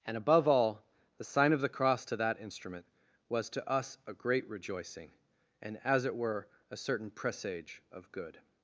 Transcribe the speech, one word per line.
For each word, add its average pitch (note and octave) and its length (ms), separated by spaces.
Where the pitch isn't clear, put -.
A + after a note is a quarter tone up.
And A2+ 120
above C#3+ 300
all, A#2 360
the - 60
sign C#3+ 300
of C#3 80
the C3+ 80
cross C3 360
to A#2 100
that A2+ 240
instrument F#2 460
was A#2 220
to - 200
us C3 360
a G#2+ 80
great B2 340
rejoicing, F2+ 640
and G#2+ 220
as C3 200
it A#2 120
were A2 320
a G#2 60
certain A2 340
presage G2 720
of F#2 200
good. E2+ 280